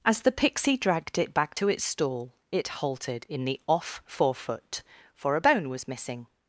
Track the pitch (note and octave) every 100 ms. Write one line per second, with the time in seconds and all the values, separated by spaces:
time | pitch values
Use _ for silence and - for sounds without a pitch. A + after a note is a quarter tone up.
0 | - A3 C4 C4 C#4+ - - C4 G3 E3
1 | D#3+ - - - D3+ - G3+ - - -
2 | C#3+ B2+ B2 _ _ F#3 - - C#3+ C3
3 | - A#2+ - C#3 C3 C3+ - E3 - -
4 | - - C#3+ B2+ - A2+ _ - - -
5 | - _ C#3 C#3+ - C4 C#3 C3 - C3
6 | - A#2+ A#2 _